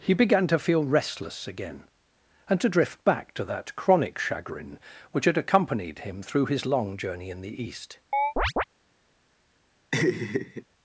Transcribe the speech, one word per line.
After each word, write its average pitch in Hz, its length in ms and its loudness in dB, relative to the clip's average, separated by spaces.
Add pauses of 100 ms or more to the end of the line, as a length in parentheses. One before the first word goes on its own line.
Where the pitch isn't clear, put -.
He - 120 4
began 190 320 4
to 165 100 4
feel 165 260 2
restless - 640 -2
again, 92 400 -10 (640)
and 185 100 2
to 240 100 2
drift 165 340 2
back - 320 0
to 101 100 -4
that 92 300 -8
chronic 170 420 4
chagrin - 640 -6 (320)
which - 140 -2
had 165 120 4
accompanied 110 640 2
him 98 240 -10
through 139 240 0
his 139 180 -2
long 117 320 0
journey 90 320 -6
in 92 120 -10
the 110 220 -8
East. - 380 -12 (2750)